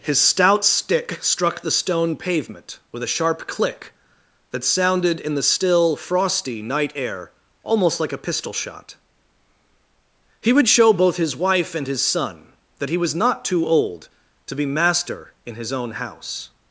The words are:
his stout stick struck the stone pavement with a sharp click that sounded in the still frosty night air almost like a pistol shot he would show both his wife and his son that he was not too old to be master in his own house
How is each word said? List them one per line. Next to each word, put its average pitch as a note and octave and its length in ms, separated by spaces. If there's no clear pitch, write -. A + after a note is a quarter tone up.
his C#3+ 180
stout G3+ 460
stick - 580
struck - 400
the D#3+ 100
stone E3 440
pavement C3 680
with A#2+ 120
a B2+ 40
sharp E3 400
click - 460
that B2+ 120
sounded F#3 560
in D3 140
the C#3 100
still E3+ 540
frosty F3+ 640
night C#3 340
air G#2 360
almost G3 360
like D3+ 140
a C3+ 40
pistol C3 360
shot - 420
he A#3+ 140
would B3+ 160
show A3+ 240
both F3+ 240
his D#3 180
wife F3+ 400
and D3 120
his C3+ 160
son G#2+ 400
that C#3 120
he E3+ 60
was E3 180
not A3 280
too F3 240
old A2+ 420
to - 100
be C#3+ 100
master C#3+ 680
in A2+ 100
his A2+ 180
own B2 200
house - 580